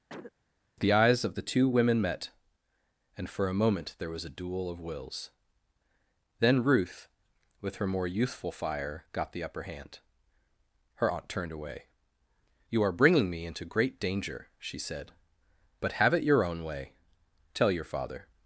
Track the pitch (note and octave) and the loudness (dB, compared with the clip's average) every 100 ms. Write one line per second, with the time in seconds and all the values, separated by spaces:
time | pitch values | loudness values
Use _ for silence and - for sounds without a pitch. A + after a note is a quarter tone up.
0 | _ - - _ _ _ _ _ G2 G#2 | _ -16 -16 _ _ _ _ _ 4 6
1 | A2+ B2 F#2+ - - C3 C3 B2 A#2+ A2+ | 6 4 0 -4 -2 2 4 4 4 2
2 | F#2+ - - _ _ _ _ _ _ _ | 0 -2 -10 _ _ _ _ _ _ _
3 | _ - F2+ - F#2+ F#2+ A2 F#2 E2 - | _ -10 -8 -2 0 4 4 2 -4 -8
4 | E2+ E2 D#2+ C#2 F2+ F#2 F2+ E2+ E2 D2 | -8 -6 -10 -8 -6 -4 -4 -6 -8 -8
5 | C2+ - - _ _ _ _ _ _ _ | -8 -12 -14 _ _ _ _ _ _ _
6 | _ _ _ _ A2+ C3 B2 B2+ F2 - | _ _ _ _ 4 4 4 2 2 -8
7 | - _ _ _ _ _ G2+ - F#2+ F#2+ | -20 _ _ _ _ _ -8 -4 -2 -2
8 | F2+ F#2+ B2+ - F2+ - E2 D2+ C#2+ D#2 | -2 -2 -2 -2 -10 -6 -4 -4 -6 -8
9 | _ - D#2 F2 E2 - D2+ D2+ C#2+ - | _ -6 -4 -6 -6 -6 -10 -10 -14 -20
10 | _ _ _ _ _ _ _ _ _ - | _ _ _ _ _ _ _ _ _ -2
11 | G#2+ E2+ - G#2 E2+ D#2 D2+ B1+ - _ | 0 0 -6 -6 -6 -8 -8 -10 -16 _
12 | _ _ _ _ _ _ _ A2+ G#2 F2+ | _ _ _ _ _ _ _ 2 2 6
13 | C#3+ E3+ F#2 E2 E2 - F2 A2 C3 - | 6 6 2 -2 -6 -8 -4 0 0 0
14 | F#2+ G2 F#2 B1+ - _ - D2+ - D2+ | -2 -2 -4 -8 -12 _ -12 -10 -8 -8
15 | D2+ _ _ _ _ _ _ _ A#2 - | -10 _ _ _ _ _ _ _ -6 2
16 | A#2 D#3+ D3 C#3 F2 E2 D#2+ C#2+ C2+ _ | 2 4 4 4 4 -2 -6 -6 -10 _
17 | _ _ _ _ _ - A2+ F2 D2+ C#2+ | _ _ _ _ _ 0 2 2 -4 -6
18 | B1+ C2 - _ | -6 -10 -14 _